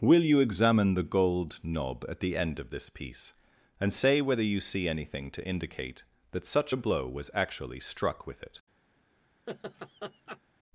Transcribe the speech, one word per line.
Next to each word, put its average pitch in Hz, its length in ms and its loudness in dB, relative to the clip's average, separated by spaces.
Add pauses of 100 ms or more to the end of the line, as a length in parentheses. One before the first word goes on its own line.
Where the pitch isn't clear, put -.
"Will 165 220 8
you 147 160 6
examine 107 560 4
the 90 80 2
gold 90 580 0
knob 71 480 -4
at 78 120 -8
the 90 140 -2
end 80 220 -2
of 60 140 -12
this - 180 -8
piece - 460 -12 (440)
and 101 140 2
say 139 260 4
whether 131 220 0
you 104 180 2
see 92 300 -2
anything 73 400 -6
to - 160 -10
indicate 78 600 -6 (260)
that 92 140 -6
such - 280 0
a 135 60 2
blow 87 320 -2
was 67 260 -8
actually 67 460 -4
struck - 440 -4
with - 160 -12
it?" - 200 -16 (2250)